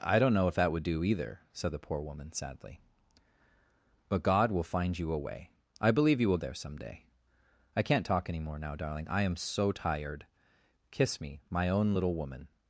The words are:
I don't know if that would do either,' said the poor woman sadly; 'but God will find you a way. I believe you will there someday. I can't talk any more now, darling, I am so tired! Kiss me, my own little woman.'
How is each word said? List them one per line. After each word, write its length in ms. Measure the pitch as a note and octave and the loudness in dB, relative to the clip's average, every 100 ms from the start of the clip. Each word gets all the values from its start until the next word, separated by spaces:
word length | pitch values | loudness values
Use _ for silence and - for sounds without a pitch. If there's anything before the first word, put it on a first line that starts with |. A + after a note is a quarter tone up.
I 160 | - G#2+ | 4 4
don't 140 | C3 | 6
know 140 | G2+ F#2 | 6 4
if 80 | |
that 160 | F2 F2+ | 4 2
would 120 | E2 | 2
do 200 | D#2+ D#2+ | 0 2
either,' 380 | F2+ G2+ A#1 G#1 _ | 2 0 -2 -8 _
said 180 | - F2 | -6 -6
the 80 | D2 | -6
poor 220 | - D2+ | -6 -6
woman 300 | D2+ D2 D2+ | -6 -10 -10
sadly; 460 | - C#2 C2 G1+ - _ _ _ _ _ _ _ _ _ _ _ _ _ | -8 -10 -10 -16 -18 _ _ _ _ _ _ _ _ _ _ _ _ _
'but 140 | F#2+ | 0
God 280 | G2 F#2+ A2+ | 4 4 4
will 120 | F#2 | 0
find 340 | E2 F2+ F2+ E2+ | 0 -2 0 -2
you 160 | D#2+ | -2
a 40 | D#2 | -2
way. 340 | C2+ G1+ - _ _ _ | -4 -10 -16 _ _ _
I 120 | A2 | 2
believe 280 | A#2 D3+ C3+ | 4 4 4
you 100 | A2 | 2
will 80 | F2 | 2
there 140 | C#2+ | -2
someday. 520 | - C#2+ D2 C2+ - _ _ _ _ _ _ _ - | -8 -12 -10 -12 -14 _ _ _ _ _ _ _ -4
I 60 | |
can't 240 | G#2+ C#3 - | 0 0 2
talk 240 | F#2 - | 0 0
any 100 | E2 | -6
more 180 | D#2 D2+ | -6 -6
now, 180 | D2+ D2+ | -6 -6
darling, 320 | D2+ D2+ D#2 | -4 -6 -2
I 160 | G2 | 0
am 120 | G2 F2 | 2 0
so 360 | - - G2+ | -4 0 0
tired! 540 | F#2+ F2 D2+ D2 D2 - _ _ _ _ _ _ | 0 -2 -2 -4 -10 -14 _ _ _ _ _ _
Kiss 280 | - C3+ - | 0 0 0
me, 220 | D2+ C#2 _ | -10 -12 _
my 200 | F2 F2+ | 0 2
own 260 | G2 G#2+ | 2 2
little 220 | G2 F2+ | 2 0
woman.' 320 | E2+ C#2+ C2 D2 _ | -2 -6 -10 -16 _